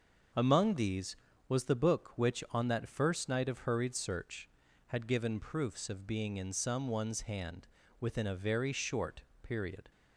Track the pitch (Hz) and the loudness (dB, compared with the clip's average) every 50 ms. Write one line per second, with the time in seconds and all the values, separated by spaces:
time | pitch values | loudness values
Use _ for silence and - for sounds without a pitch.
0 | _ _ _ _ _ _ _ 120 123 131 139 165 202 220 208 135 110 98 95 95 | _ _ _ _ _ _ _ 2 6 8 8 8 6 4 2 2 2 2 0 -2
1 | 92 - - - - _ _ _ _ _ 131 131 - - 139 120 139 170 165 - | -4 -6 -10 -12 -18 _ _ _ _ _ 0 0 2 2 2 4 6 4 4 4
2 | - - - - 120 120 123 - - - - 117 120 123 117 110 120 - - - | 0 -10 -2 2 2 2 2 0 -8 -2 0 0 2 2 0 0 -2 -6 -2 0
3 | 139 160 175 - - - 131 127 127 131 123 - - 131 117 117 120 127 127 - | 2 2 2 0 -2 -2 0 0 0 -2 -4 -2 -2 0 2 2 0 0 -2 -4
4 | - - 92 82 - - - - - _ _ _ _ _ _ _ _ _ - 120 | -4 -2 -4 -4 -4 -8 -14 -14 -14 _ _ _ _ _ _ _ _ _ -6 -6
5 | 117 110 123 120 113 113 110 104 - - - 160 147 110 - - - - 104 95 | 0 0 0 2 2 0 -2 -2 -6 -6 -4 -2 -2 -2 -4 -6 -8 -6 -8 -8
6 | 98 107 113 110 107 104 101 98 95 95 95 - - 123 120 131 139 127 113 110 | -4 -4 -2 -2 -2 -2 -2 -4 -4 -4 -4 -2 -2 -2 -2 -2 -2 -2 0 0
7 | 110 110 110 - - - 104 98 90 82 82 - - - _ - - - - _ | 0 -2 -4 -4 -4 -4 -4 -4 -4 -6 -8 -12 -16 -20 _ -20 -20 -20 -10 _
8 | 120 113 - 123 107 101 95 92 98 107 110 117 131 139 135 - - - - 113 | -4 -2 0 0 0 0 0 0 0 2 2 2 0 0 -2 -2 -4 -2 0 0
9 | 87 87 - - - _ - - - - 123 110 101 87 85 - - - _ _ | 0 -2 -4 -12 -20 _ -20 -20 -8 -4 -4 -2 -2 -4 -6 -10 -16 -20 _ _
10 | _ _ _ | _ _ _